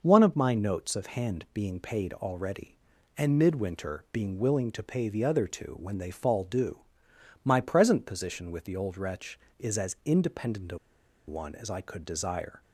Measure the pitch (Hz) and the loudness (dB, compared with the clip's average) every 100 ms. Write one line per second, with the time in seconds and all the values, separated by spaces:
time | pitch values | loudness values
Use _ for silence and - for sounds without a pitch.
0 | 165 208 214 151 131 113 104 90 - 104 | 10 10 8 6 2 2 2 0 -2 -6
1 | - - 101 85 - 107 101 90 - 110 | -6 -4 -4 -4 -6 -4 -4 -4 -4 -4
2 | 92 - 95 90 95 101 - _ _ _ | -4 -4 -6 -4 -6 -6 -12 _ _ _
3 | _ - 147 143 165 151 98 82 - 76 | _ -2 2 6 4 4 -4 -4 -8 -8
4 | - 120 101 95 123 143 120 - - 131 | -6 -4 -4 0 2 2 0 -6 -8 -4
5 | 113 107 127 156 98 - - - 90 95 | -2 0 2 2 0 -6 -10 -10 -8 -6
6 | 90 - 127 107 92 127 117 - _ _ | -6 -2 0 0 0 0 0 -4 _ _
7 | _ - - - 131 127 127 165 226 180 | _ -20 -20 -6 2 2 4 6 6 4
8 | - 92 90 - 87 85 - 92 98 92 | 0 -6 -6 -6 -8 -8 -6 -4 -4 -4
9 | 95 90 - - _ _ 117 107 95 - | -6 -6 -12 -18 _ _ -2 0 -2 -4
10 | - 170 170 - 120 104 90 87 _ _ | 2 2 2 -2 -4 -4 -6 -10 _ _
11 | _ _ - 78 76 76 107 95 - 87 | _ _ -10 -8 -8 -8 -8 -8 -8 -12
12 | 76 80 95 87 - - _ | -8 -6 -4 -4 -6 -14 _